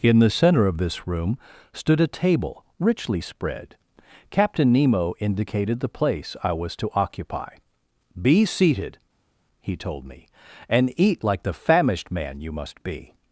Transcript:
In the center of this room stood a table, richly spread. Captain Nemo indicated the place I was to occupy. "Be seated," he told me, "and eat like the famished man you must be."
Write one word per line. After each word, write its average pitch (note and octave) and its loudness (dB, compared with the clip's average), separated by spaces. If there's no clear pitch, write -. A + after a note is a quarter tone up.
In A#2 6
the A2+ 6
center E3 4
of F2 -2
this - -4
room F2 -2
stood D#3 0
a E3 2
table, - -2
richly F3 -2
spread. - -10
Captain D#3+ 2
Nemo A2+ 2
indicated G#2 -4
the - -6
place A#2+ -4
I F2+ -2
was E2+ -6
to G#2+ -6
occupy. - -6
"Be D#3 4
seated," A#2+ 0
he F#2 -6
told D2 -8
me, B1+ -18
"and B2 2
eat F#3 2
like G2+ -2
the F#2 -2
famished D3+ 0
man D2 -6
you D#2+ -8
must D2+ -10
be." D#2 -10